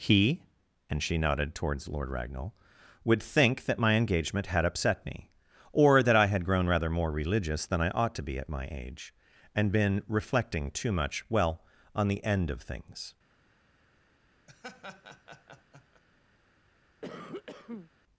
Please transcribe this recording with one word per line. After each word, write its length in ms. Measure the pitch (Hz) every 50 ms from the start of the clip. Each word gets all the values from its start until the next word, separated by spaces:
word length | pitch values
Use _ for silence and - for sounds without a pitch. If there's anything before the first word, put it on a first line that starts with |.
He," 400 | - - 107 98 98 120 165 - - _ _ _ _ _ _ _ _ _
and 140 | - 76 -
she 160 | - 85 82
nodded 340 | 80 76 71 69 73 73 -
towards 340 | - 90 76 73 69 -
Lord 220 | - - 73 69 65
Ragnall, 460 | 65 62 60 62 69 64 69 104 - _ _ _ _ - - - - _ -
"would 180 | 110 113 107
think 440 | - - - 156 139 113 127 - -
that 120 | - 104
my 160 | - 117 110 107
engagement 540 | 110 117 - 95 82 78 - - 101 98
had 180 | - 87 87 82
upset 400 | 87 - - - 120 95 - -
me, 240 | - - - - _ _ _ _ _ _ _ - -
or 300 | - - 147 143 139 135
that 140 | 123 120 113
I 100 | 110 104
had 180 | 98 104 95 85
grown 220 | 90 95 92 90
rather 240 | 87 87 82 80 80
more 220 | 82 85 82 80
religious 560 | 76 76 73 82 101 110 90 78 76 76 -
than 140 | - 95 82
I 100 | 82 90
ought 240 | - - 117 117 -
to 80 | - 73
be 160 | 73 67 65
at 100 | 67 -
my 180 | 76 67 67 -
age, 420 | 76 69 60 62 - - - - _ _ _ _ _ _ - - _
and 180 | 110 104 104
been 300 | 92 107 104 101 98 104 -
reflecting 640 | - 110 107 - - - 123 110 - - 80 71 69
too 200 | - - - 120
much, 320 | 101 85 73 71 - - - _
well, 340 | 113 107 90 82 82 - _ _ _ _ _ _ _
on 140 | 107 104
the 160 | 101 101 - -
end 260 | 107 104 98 87 76
of 140 | 69 65 -
things. 500 | - 62 - - - - - - - _ _ _ _ _ _ _ _ _ _ _ _ _ _ _ _ _ _ _ _ _ _ _ _ _ _ _ - - _ - 254 294 - - 196 190 - _ - - _ _ - - - _ - - _ _ _ _ - _ _ _ _ _ _ _ _ _ _ _ _ _ _ _ _ _ _ _ _ _ _ _ _ - - - - - - - 403 _ - - - - - 233 208 170 165 _ _ _ _ _